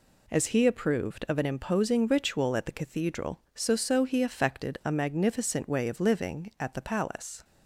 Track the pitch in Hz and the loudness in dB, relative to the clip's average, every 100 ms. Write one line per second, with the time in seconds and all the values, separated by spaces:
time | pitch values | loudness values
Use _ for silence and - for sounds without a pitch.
0 | _ _ _ 165 - 220 247 - 156 139 | _ _ _ 0 2 4 4 4 0 0
1 | 110 - - 151 139 135 - 185 220 240 | -2 -6 -2 0 0 -2 0 2 4 2
2 | 226 285 - 151 127 120 - - 151 160 | 4 2 2 0 2 0 -2 -8 -6 -2
3 | 165 - - - _ - - 226 - 262 | -4 -2 -6 -8 _ -6 0 0 2 2
4 | 262 254 247 - 135 - - 143 151 151 | 2 0 -2 0 -2 0 -8 -4 -2 0
5 | 143 151 208 240 - 143 - 139 117 - | 0 2 0 0 -2 -2 0 0 0 0
6 | 196 220 90 - 180 _ 139 - - 220 | 2 2 -2 -6 -12 _ -6 -6 -4 -4
7 | - - - - - _ | -4 -6 -12 -14 -20 _